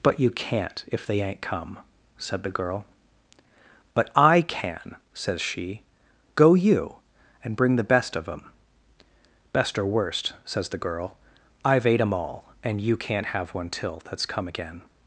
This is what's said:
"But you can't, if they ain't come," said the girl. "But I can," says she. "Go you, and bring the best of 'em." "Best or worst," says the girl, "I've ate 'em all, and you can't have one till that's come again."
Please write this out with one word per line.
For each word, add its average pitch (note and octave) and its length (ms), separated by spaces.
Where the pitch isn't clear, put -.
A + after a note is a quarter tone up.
"But - 160
you B2 120
can't, - 560
if - 180
they G#2 160
ain't G2 200
come," F2 380
said - 260
the G2 60
girl. F#2 360
"But - 220
I D#3+ 260
can," - 540
says - 280
she. F#2 400
"Go D#3 180
you, F3 420
and A2 120
bring B2+ 200
the A#2+ 80
best B2 320
of E2 120
'em." - 240
"Best - 260
or G2+ 80
worst," G2+ 480
says - 240
the F#2+ 80
girl, F2 380
"I've C3+ 220
ate A#2 140
'em G#2 140
all, D#2+ 320
and G#2+ 160
you A2 160
can't G#2 320
have F#2 260
one F2 160
till E2 360
that's - 200
come F#2 220
again." E2+ 360